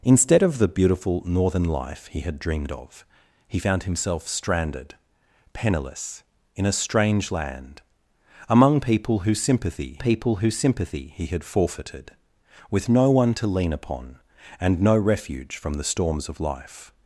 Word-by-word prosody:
Instead 130 +6 +7
of 180 -8 +3
the 105 -4 +4
beautiful 95 0 +1
Northern 90 0 +1
life 75 -6 -5
he - - -8
had 70 - -7
dreamed 80 -4 -4
of, 60 - -14 0.4
he - - -4
found 95 -1 0
himself 85 -2 -3
stranded, 75 -6 -3 0.6
penniless, 80 - -4 0.3
in 95 - -3
a 100 - +2
strange 105 0 +1
land, 65 -3 -8 0.7
among 135 +5 +7
people 110 -4 0
whose 105 +2 0
sympathy 90 - -1
people 115 -2 0
whose 110 +2 0
sympathy 95 - -2
he - - -7
had - - -5
forfeited, - - -4 0.6
with 100 +1 -1
no 130 +3 +6
one 125 -3 +5
to 110 -1 -3
lean 90 -5 -1
upon, 65 -2 -10 0.4
and 90 0 +1
no 110 +2 +5
refuge 95 -12 -2
from 75 - -6
the 75 0 -6
storms 80 -4 -2
of - - -12
life. 70 -4 -8
95 Hz, 150 wpm, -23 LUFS, 80-110 Hz, 0.7 s, Instead